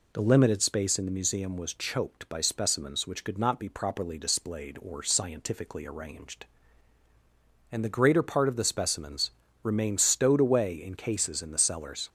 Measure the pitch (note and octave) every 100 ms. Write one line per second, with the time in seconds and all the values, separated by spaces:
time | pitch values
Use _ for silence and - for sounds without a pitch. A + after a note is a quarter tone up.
0 | _ - G#2+ C3+ B2 G#2 - G#2+ G2 -
1 | F#2+ F#2+ F#2 G2+ F#2+ F2+ E2 - - C3+
2 | G2 _ - E2 - - G2+ - C#2+ C#2+
3 | - - - G2+ A#2 A#2+ G2+ - G2 G2
4 | F2 D#2 E2 - - D#2+ C#2+ - F#2 D2+
5 | - - F#2 D#2+ - - E2+ D#2+ D2 D2+
6 | D#2 - D2 - - _ _ _ _ _
7 | _ _ _ _ _ _ _ A#2 A2 -
8 | C3 D#3+ D3+ C#3+ C3+ A#2 G#2 - F2+ -
9 | D2 C#2+ - _ _ _ A2+ G#2+ A2 G2+
10 | - - C3 C#3+ C3 B2 G2+ E2 F2 F#2
11 | - G#2 - D#2 E2 D#2 - E2 C#2+ C#2
12 | -